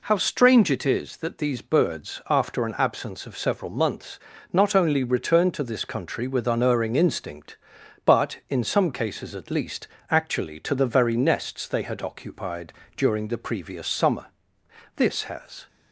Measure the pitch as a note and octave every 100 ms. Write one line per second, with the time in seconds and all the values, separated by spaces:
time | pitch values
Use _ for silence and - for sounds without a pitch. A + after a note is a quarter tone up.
0 | - G3+ - - B3+ B3+ F3+ C3 C#3 A2
1 | C#2+ - E3 - D3+ B2 - D#3 G2+ D#2+
2 | - - - D3 - - A2+ G#2+ B2+ -
3 | A2 F#2+ A#2+ - - A#2 F#2 A2 D#3 -
4 | - - - - - F3 G3+ G3 E3+ C#3+
5 | B2 B2 - E3 F3+ F3 A#2+ G#2+ - A2
6 | F2 - C3 C3 A#2 A#2 B2 A#2+ A2+ B2
7 | F3 - - D2 - - _ - - -
8 | - B2 C#3+ - _ C3 A2+ G3+ F3+ -
9 | A2+ - - G2 - D#2 E2 - - -
10 | _ D#3+ - - E2+ D#2 - C3 C3 B2+
11 | A#2+ A#2 D3 A#2+ - - - B2 G#2 A2+
12 | - - G#2+ - F#2+ F2 E2+ - - -
13 | C3+ G#2+ G#2+ A2+ - A2 E2 F2 - -
14 | D#3+ F#2+ - _ _ _ _ - - -
15 | C4 - - F2 - - - _ _